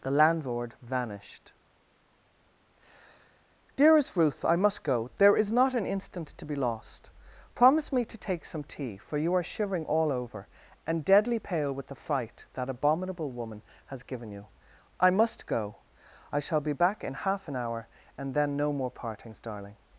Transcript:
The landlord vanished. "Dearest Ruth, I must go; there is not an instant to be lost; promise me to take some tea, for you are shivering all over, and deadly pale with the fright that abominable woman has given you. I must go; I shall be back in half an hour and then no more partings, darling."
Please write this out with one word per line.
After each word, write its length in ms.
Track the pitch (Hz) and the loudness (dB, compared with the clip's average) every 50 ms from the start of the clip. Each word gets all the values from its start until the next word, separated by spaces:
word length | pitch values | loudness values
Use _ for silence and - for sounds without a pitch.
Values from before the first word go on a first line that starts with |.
The 100 | - 135 | -2 0
landlord 600 | 139 147 151 160 170 165 143 131 120 120 120 117 - _ | 4 4 4 4 4 0 -2 -4 -4 -4 -4 -6 -10 _
vanished. 720 | 120 117 131 127 123 113 104 101 - - - - _ - _ _ _ _ _ _ _ _ _ _ _ _ _ _ _ _ _ _ _ _ _ _ _ _ _ _ _ - - - - - - - - _ _ _ _ _ _ _ _ _ _ | -8 -4 -2 -2 -2 -2 -6 -10 -12 -14 -16 -16 _ -20 _ _ _ _ _ _ _ _ _ _ _ _ _ _ _ _ _ _ _ _ _ _ _ _ _ _ _ -20 -20 -20 -20 -20 -20 -20 -20 _ _ _ _ _ _ _ _ _ _
"Dearest 400 | - 277 311 320 302 269 - - | 6 6 8 8 6 4 2 2
Ruth, 280 | 185 160 147 143 - - | 2 2 2 2 0 2
I 120 | - 170 | 2 2
must 280 | 170 196 208 - - - | 4 4 2 0 0 -2
go; 260 | 147 131 117 117 123 - | 0 0 0 0 -4 0
there 200 | - 196 202 190 | 6 6 6 8
is 140 | - 214 196 | 6 2 2
not 240 | 226 240 262 269 254 | 4 2 2 4 2
an 100 | 240 180 | -2 -2
instant 440 | 123 196 190 - - - 180 160 - - - | 0 -2 -4 -4 -6 -8 -8 -8 -8 -8 -10
to 60 | 160 | -8
be 100 | 147 147 | -6 -2
lost; 560 | 143 135 120 113 110 - - - - - - - - - - - - - - _ | 0 0 0 -2 -2 -6 -12 -12 -12 -14 -16 -20 -20 -20 -20 -20 -20 -20 -20 _
promise 380 | - 240 262 294 320 285 - | 4 6 6 6 4 0 0
me 120 | 277 254 233 | -2 -2 -2
to 120 | - - | -2 -6
take 260 | 208 - - 185 165 - | -8 -4 -4 -4 -4 -4
some 200 | - - 156 143 | -6 -6 -6 -6
tea, 340 | - - - 143 120 98 | -6 -6 -4 -4 -6 -6
for 220 | 98 - - 156 147 | -8 -8 -4 -2 -2
you 160 | 156 170 180 | 0 2 0
are 80 | 180 170 | 0 0
shivering 420 | - - - 208 196 196 170 160 | -2 -2 -2 -2 -2 -2 -4 -2
all 260 | - 151 160 160 151 | 0 0 2 2 2
over, 380 | 135 123 123 117 - 101 - _ - - - - - _ _ | 0 -2 -4 -6 -8 -12 -12 _ -20 -20 -20 -20 -20 _ _
and 180 | - 165 165 147 | -2 -2 -2 4
deadly 320 | 185 190 202 208 240 240 | 6 6 6 6 2 -2
pale 380 | 220 - - 185 160 147 139 135 | -2 -2 -2 -2 0 0 -2 -2
with 140 | 135 135 | -4 -8
the 120 | - 135 - | -10 -14 -14
fright 480 | - - 151 135 120 107 _ - - _ - | -4 -2 -2 -2 -2 -6 _ -20 -20 _ -8
that 160 | - 127 131 | -6 -4 -4
abominable 600 | 127 123 - 147 156 175 185 185 180 175 160 139 | -4 0 2 2 2 2 -2 -6 -6 -6 -6 -6
woman 320 | 123 120 117 113 107 104 - _ - - _ | -4 -6 -8 -8 -8 -12 -14 _ -20 -20 _
has 140 | - 139 123 | -12 -12 -10
given 300 | - - 131 117 120 110 | -8 -8 -8 -8 -8 -8
you. 160 | 101 101 101 - _ _ _ _ - - _ _ _ _ | -10 -10 -12 -14 _ _ _ _ -20 -20 _ _ _ _
I 80 | 180 185 | 2 4
must 360 | 185 196 226 226 - - - | 4 4 2 2 0 -6 -4
go; 360 | - 143 117 107 104 107 - _ _ _ _ - - - - - - | -4 -2 -2 -2 -4 -8 -14 _ _ _ _ -20 -20 -20 -20 -12 -4
I 80 | - 147 | -4 -2
shall 220 | 147 - 170 151 | -2 0 -2 0
be 100 | 143 151 | 0 -2
back 320 | 147 - 175 185 208 - - | 0 2 2 0 0 -2 -6
in 220 | 113 135 - - | -8 -6 -4 -2
half 240 | 196 196 196 - - | -2 -2 -4 -6 -8
an 60 | 139 | -6
hour 340 | 127 120 117 117 113 113 _ _ - - - _ | -4 -4 -4 -4 -6 -8 _ _ -20 -20 -20 _
and 180 | - 139 139 131 | -8 -8 -2 0
then 220 | 147 147 143 143 | 0 0 0 0
no 160 | 143 147 151 | 0 0 0
more 180 | 147 139 131 123 | 0 -2 -4 -4
partings, 480 | - - - 113 107 - - 117 107 | -6 -6 -8 -8 -8 -8 -12 -16 -16
darling." 380 | - - 117 107 101 101 101 104 _ _ _ - | -10 -10 -8 -8 -8 -10 -12 -14 _ _ _ -20